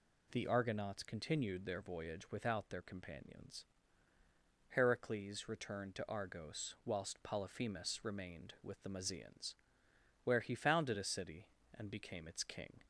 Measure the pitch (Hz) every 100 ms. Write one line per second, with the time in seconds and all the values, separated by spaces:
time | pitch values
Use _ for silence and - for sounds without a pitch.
0 | _ _ _ 120 101 117 117 107 101 98
1 | - 110 - 160 110 92 95 90 101 85
2 | 80 82 - 104 120 110 - 90 - 92
3 | - 71 - - - - - _ _ _
4 | _ _ - _ _ _ _ - 123 120
5 | - 107 101 104 - 110 - 101 98 98
6 | - 107 95 85 78 - - - 117 101
7 | 98 - - 107 95 - 120 92 - -
8 | 113 101 90 82 - - - 95 98 95
9 | 92 85 52 - - - _ _ - -
10 | - _ - 120 - 120 147 165 139 101
11 | 95 - 85 80 - _ - - 104 104
12 | - 90 82 - - - - -